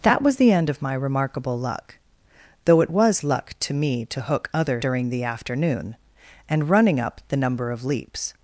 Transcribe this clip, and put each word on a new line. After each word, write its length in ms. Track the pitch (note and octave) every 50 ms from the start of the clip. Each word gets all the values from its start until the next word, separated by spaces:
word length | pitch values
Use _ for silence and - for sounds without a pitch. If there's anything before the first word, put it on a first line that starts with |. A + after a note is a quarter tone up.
| -
That 180 | A3+ B3 - C#4
was 140 | C#4+ C4
the 140 | - B3+ A#3
end 180 | G3+ F3 E3 D3+
of 120 | C#3+ -
my 120 | D3 C3+ C3+
remarkable 640 | C3 C3+ C3+ C3+ C3+ C3+ C3 - C3+ B2+ C3 B2 A#2+
luck, 360 | B2+ B2 - - _ - - _ _ _ _ _ _ _ _ - - _ _ _ _
though 160 | - E3+ D#3+
it 80 | D#3+ -
was 340 | E3 G3 A3 A3+ F#3+ - -
luck 300 | C#3+ C3 B2 - - - _
to 140 | - - C#3+
me 320 | C#3+ D3+ D3 B2+ A#2+ A#2
to 160 | - - C3+
hook 280 | A2+ - D3 - - - -
other 280 | D#3+ D#3+ D3 B2+ A#2
during 300 | B2 C3 B2+ B2+ B2 A#2+
the 140 | B2+ B2 B2
afternoon, 720 | A#2+ A#2 A#2 - - B2 C3+ D#3+ E3+ B2+ F#2+ D2 F#2+ A#2+ _ _ _ _ _ - - - - _
and 200 | - D#3 D#3 D3
running 320 | D3+ F#3 G#3+ A3+ G#3+ D#3+ B2+
up 220 | A#2 - _ - _
the 80 | _ D3
number 340 | C#3 C3+ B2+ B2+ A#2 B2 A#2+
of 140 | A#2+ A#2 B2
leaps. 500 | C3+ D3 A2 C2 _ - - - - - _